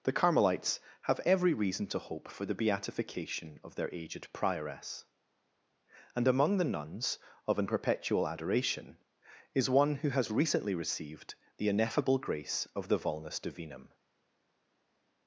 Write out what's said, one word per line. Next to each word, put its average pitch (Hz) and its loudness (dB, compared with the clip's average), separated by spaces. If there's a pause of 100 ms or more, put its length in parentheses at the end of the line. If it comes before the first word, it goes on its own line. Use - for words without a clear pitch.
The 135 2
Carmelites 123 4 (220)
have - 2
every 180 4
reason 104 0
to 98 -2
hope - -8
for - -6
the 98 -2
beatification 90 -2
of - -14
their 82 -2
aged 82 -8
Prioress, 78 -4 (1080)
and 120 2
among 143 4
the 180 2
nuns 92 -4 (260)
of 101 2
an 101 0
Perpetual 104 0
Adoration 82 -2 (560)
is 131 0
one 143 4
who 147 0
has 131 0
recently 117 2
received 78 -6 (220)
the 104 0
ineffable 113 2
grace 80 -4 (100)
of 95 -4
the 104 4
vulnus 78 -4
divinum. 76 -8 (1400)